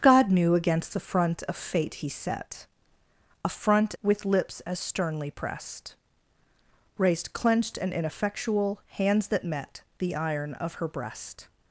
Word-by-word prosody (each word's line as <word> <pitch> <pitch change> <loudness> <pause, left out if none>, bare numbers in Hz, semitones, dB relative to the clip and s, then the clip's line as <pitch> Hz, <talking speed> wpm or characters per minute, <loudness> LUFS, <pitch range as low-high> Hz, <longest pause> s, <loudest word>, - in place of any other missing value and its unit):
God 260 -6 +9
knew 175 -2 +6
against 170 +1 +1
the - - +1
front 170 -2 0
of 180 - -4
fate 160 -4 -2
he 145 - -5
set - - -6 0.8
A - - +3
front 210 0 +3
with 205 0 +2
lips 195 -1 +1
as 180 0 -3
sternly 155 -5 -2
pressed; - - -8 1.0
Raised 180 -4 +2
clenched 230 -1 +2
and 185 -1 -2
ineffectual 205 +4 -1
hands 205 +1 +2
that 205 -4 0
met 150 -6 -6 0.2
The 180 -3 -1
iron 150 -3 -2
of 170 0 -6
her 165 - 0
breast. 155 - -9
180 Hz, 145 wpm, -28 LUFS, 165-205 Hz, 1.0 s, God